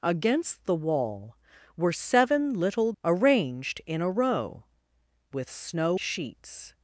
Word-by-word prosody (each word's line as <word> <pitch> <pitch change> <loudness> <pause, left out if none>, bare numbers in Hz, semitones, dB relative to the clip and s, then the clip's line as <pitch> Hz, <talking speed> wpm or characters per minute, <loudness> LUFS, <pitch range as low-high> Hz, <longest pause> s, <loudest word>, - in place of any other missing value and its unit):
Against 225 - 0
the 185 - +2
wall 120 -9 -3 0.4
were 175 +1 +1
seven 255 - +3
little 225 +6 +1
arranged 170 - +2
in 160 0 -4
a 180 +1 0
row, 250 +4 -1 0.7
with 130 -2 -6
snow 165 +1 -2
sheets. - - -7
175 Hz, 115 wpm, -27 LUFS, 160-245 Hz, 0.7 s, seven